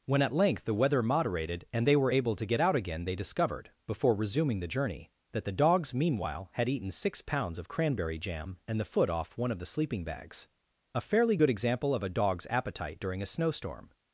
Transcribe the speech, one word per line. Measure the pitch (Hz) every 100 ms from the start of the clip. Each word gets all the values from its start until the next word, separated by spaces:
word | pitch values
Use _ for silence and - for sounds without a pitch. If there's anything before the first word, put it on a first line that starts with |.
When | - 139
at | 139
length | 151 196 107
the | -
weather | 104 135 139
moderated | 113 151 135 87 80 87 -
and | 117
they | 123
were | 143 131
able | 131 120 101
to | 104
get | 117
out | 175 151
again | 95 82
they | 87 92
discovered, | 101 - 160 69 - _
before | - 110 131
resuming | 104 107 117 156 101
the | 87
journey, | 127 135 73 - _ _
that | 110
the | 101
dogs | 95 151 180 147
meanwhile | 123 170 113 87 76 95
had | - 120
eaten | 135 95
six | - - -
pounds | - 143 98 85
of | -
cranberry | - 160 120 82 80
jam | 85 80 82 90 -
and | 110
the | 104
foot | 208 113
off | 82 80 -
one | 123
of | 95
the | 90
sleeping | - 151 101
bags | 82 - - - - _ _ _ _
a | 120
fairly | - 214 233
good | 190 147
example | 104 117 123 143
of | 127
a | 95
dog's | 90 101 90 -
appetite | 123 - - 78 78
during | 95 92
a | 101
snowstorm. | - 165 - 90 58 - _ _